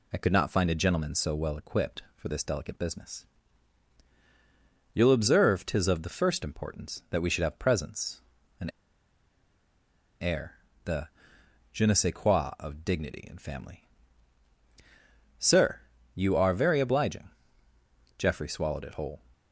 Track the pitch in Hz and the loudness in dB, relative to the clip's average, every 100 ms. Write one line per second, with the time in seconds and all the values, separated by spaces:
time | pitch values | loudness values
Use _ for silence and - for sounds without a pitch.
0 | _ 104 90 92 73 95 87 82 92 85 | _ -2 2 2 4 2 2 2 2 2
1 | 76 - 85 78 80 73 - 110 78 - | 0 -2 -2 -2 -2 -4 -4 -2 -2 -6
2 | - _ - 78 - 73 - - 85 - | -18 _ -6 -6 -4 -6 -6 -6 -6 -6
3 | - - - _ _ _ _ _ _ _ | -14 -18 -18 _ _ _ _ _ _ _
4 | _ _ _ _ _ _ _ _ _ - | _ _ _ _ _ _ _ _ _ 4
5 | 120 131 107 175 160 92 - 110 90 85 | 6 6 6 6 6 2 0 0 2 0
6 | 78 - 180 - 80 - - - - - | -2 -2 -2 0 -6 -8 -10 -10 -12 -14
7 | _ 87 87 85 82 - 127 110 76 - | _ -2 0 0 -2 0 0 0 -2 -10
8 | - - _ _ _ _ 85 _ _ _ | -12 -12 _ _ _ _ -10 _ _ _
9 | _ _ _ _ _ _ _ _ _ _ | _ _ _ _ _ _ _ _ _ _
10 | _ _ 87 78 80 _ _ _ - 78 | _ _ -4 -2 -6 _ _ _ -6 -6
11 | 78 _ - - _ _ _ - 110 95 | -6 _ -20 -20 _ _ _ 0 2 4
12 | 90 - 107 92 67 - 76 73 82 87 | 0 0 2 2 0 -8 -10 -8 -2 -2
13 | 76 - - 92 - 69 50 92 _ _ | -4 -10 -16 -14 -10 -10 -12 -18 _ _
14 | _ _ _ _ _ _ _ - - - | _ _ _ _ _ _ _ -20 -20 -20
15 | _ _ _ _ - 180 147 - - _ | _ _ _ _ 4 4 4 -2 -18 _
16 | _ - 95 87 95 92 160 151 127 131 | _ -2 2 4 2 2 2 2 0 0
17 | 123 - - _ _ _ _ _ _ _ | 0 -4 -16 _ _ _ _ _ _ _
18 | _ _ 92 - 76 - 78 71 - - | _ _ -2 0 -8 -4 -4 -4 -8 -8
19 | 73 73 _ _ _ | -8 -8 _ _ _